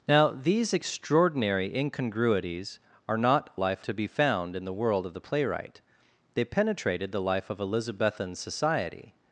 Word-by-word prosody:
Now, 150 +1 +8
these 195 - +1
extraordinary 140 - +2
incongruities 115 -9 -1 0.3
are 110 - 0
not 125 +4 +4
life 95 0 -1
to - - -5
be 110 -2 -3
found 100 -11 +1
in 95 - -6
the 95 - -6
world 100 -2 +1
of 90 - -8
the - - -10
playwright; - - -3 0.5
they 120 - +1
penetrated 150 - -1
the 105 - -2
life 95 +2 -1
of 105 -1 -6
Elizabethan 105 -2 -2
society. - - -2
110 Hz, 150 wpm, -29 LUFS, 95-140 Hz, 0.5 s, Now